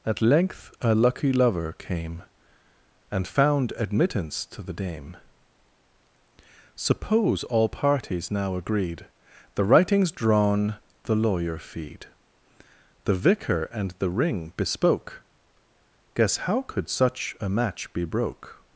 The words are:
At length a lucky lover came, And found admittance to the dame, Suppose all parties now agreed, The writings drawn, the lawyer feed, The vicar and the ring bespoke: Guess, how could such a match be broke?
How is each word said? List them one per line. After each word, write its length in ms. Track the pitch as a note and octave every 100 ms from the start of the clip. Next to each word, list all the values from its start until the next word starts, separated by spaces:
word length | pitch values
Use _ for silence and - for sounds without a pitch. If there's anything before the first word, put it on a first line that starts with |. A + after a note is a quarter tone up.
At 180 | - G#2+
length 520 | A2+ D3+ F#3 - - -
a 140 | A#2
lucky 360 | A2 A#2+ - C#3
lover 420 | B2+ B2 F2+ E2
came, 500 | - - F2 E2 E2+ - _ _ _ _ _ _ _ _
And 160 | G2+ F#2
found 460 | - C#3+ D3 B2
admittance 720 | - G#2 G2+ F3+ G#2+ D#2+ - -
to 160 | -
the 100 | F#2
dame, 460 | E2+ F#2+ D#2 C#2+ F2+ - _ _ _ _ _ _ _ _ _ _ - - - -
Suppose 680 | - - - - A3 G3 G2
all 240 | - A#2 A2
parties 640 | - C#3+ C#3+ - F2+ -
now 240 | G2+ G2
agreed, 520 | F#2 E2+ G#2+ F2+ E2 - _ _ - -
The 100 | -
writings 460 | G2 C#3 F3+ G3+ F3+
drawn, 680 | - A2+ G#2+ G#2 G#2 G#2 G#2+ _ _
the 140 | - G#2+
lawyer 400 | A2 F2+ E2+ D#2+
feed, 480 | - E2+ D2 C2 - _ _ _ _ _ - _ _ _
The 100 | -
vicar 480 | F#2 B2 G#3 - F2
and 260 | D#2+ A#2 G2 -
the 120 | F#2
ring 420 | F#2+ E3 G#2 D#2+
bespoke: 680 | - F#2+ - F3 G#2+ - - _ _ _ _ _ _ _ _ _
Guess, 320 | - G#2+ -
how 160 | - A3+
could 280 | C4+ - E2+
such 460 | - B2+ - - -
a 80 | G2
match 420 | G#2 A#2 - -
be 120 | F2
broke? 580 | E2+ A2 G#2 - - - _